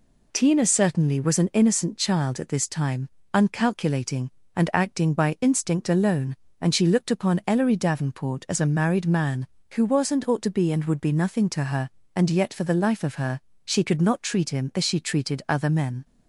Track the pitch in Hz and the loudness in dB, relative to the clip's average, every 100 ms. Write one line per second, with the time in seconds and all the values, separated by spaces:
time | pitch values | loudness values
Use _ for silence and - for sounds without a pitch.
0 | _ _ _ - 269 302 226 - 190 170 | _ _ _ 0 2 4 2 2 2 2
1 | 147 139 151 160 175 - 220 - 165 - | 2 2 0 2 2 4 2 2 -4 -4
2 | - 180 135 131 - 143 - - 143 131 | -2 0 0 -4 -4 -4 -4 -2 -2 -2
3 | 135 - - 202 202 - 240 - 160 139 | -6 -12 -2 2 2 2 -2 0 -2 -2
4 | 123 135 127 - - - 170 165 190 - | -2 -4 -6 -10 -10 0 0 2 -2 0
5 | 160 151 156 156 254 269 - 170 - 175 | 0 2 0 2 0 0 0 -2 0 2
6 | 202 165 131 139 - _ 175 - 170 226 | 2 0 -2 -8 -16 _ 0 2 2 2
7 | - 240 190 180 - 226 254 202 180 156 | 0 -2 0 0 0 0 2 2 0 0
8 | 139 - 135 131 - 180 151 151 160 190 | -4 -4 -6 -6 -6 -2 0 2 2 0
9 | 175 170 147 131 131 - _ - 220 277 | 2 0 0 -2 -8 -14 _ -2 2 2
10 | 269 277 240 233 208 196 170 156 151 151 | 0 -2 0 -2 0 0 0 0 0 -2
11 | 156 151 180 - 196 - 135 135 131 - | 0 0 0 0 -2 -2 -2 -4 -6 -10
12 | _ 185 175 170 190 - 175 175 208 220 | _ 0 2 2 -2 -4 -2 2 0 0
13 | 151 - 131 131 _ - - - 180 160 | -4 -4 -4 -6 _ -20 -4 -2 0 2
14 | 185 - - 202 156 135 131 - - 170 | 2 0 -2 -2 -2 -2 -4 -4 -2 -4
15 | - 156 135 139 - 147 147 160 135 123 | -2 -4 -2 -6 -2 -2 0 0 0 -6
16 | - _ | -12 _